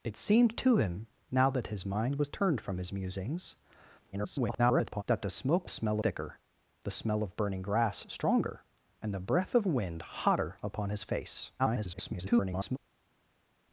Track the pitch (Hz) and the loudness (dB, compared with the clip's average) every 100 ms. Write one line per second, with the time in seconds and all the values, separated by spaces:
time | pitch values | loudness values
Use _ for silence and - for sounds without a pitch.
0 | 117 - - 220 233 233 262 214 98 90 | -6 -4 4 6 6 4 4 4 2 -2
1 | 110 _ _ 131 131 131 - 101 98 101 | -8 _ _ 2 4 2 -2 -4 -2 0
2 | 117 139 143 - 196 139 - 92 90 98 | 0 0 -2 0 0 0 -2 -4 -2 -4
3 | 92 95 98 170 - - _ - - - | -4 -4 -4 -4 -6 -10 _ -20 -20 -20
4 | _ 196 143 - 110 - 123 123 120 104 | _ -6 -4 -2 -2 2 4 4 0 -6
5 | - 110 98 - 127 175 - - 113 107 | -2 0 0 -2 0 0 0 -2 0 2
6 | 104 - 78 - _ _ _ _ - - | 0 -2 -8 -10 _ _ _ _ -4 -2
7 | 110 107 104 - 101 95 95 107 113 - | 0 0 -2 -2 -2 -2 0 2 2 -2
8 | - - 160 240 - - _ _ _ _ | -10 -2 2 2 0 -6 _ _ _ _
9 | 110 98 95 143 185 240 196 135 92 82 | -4 -4 2 0 4 2 4 0 0 -4
10 | - - 208 175 80 - 107 - 101 104 | -8 0 2 2 0 -4 -6 -4 -2 -4
11 | - 85 - - - - 131 113 92 - | -2 -4 -2 -8 -8 -2 0 0 -4 -6
12 | - 90 90 240 95 92 - 127 _ _ | -6 -6 2 2 2 -2 -2 -6 _ _
13 | _ _ _ _ _ _ _ | _ _ _ _ _ _ _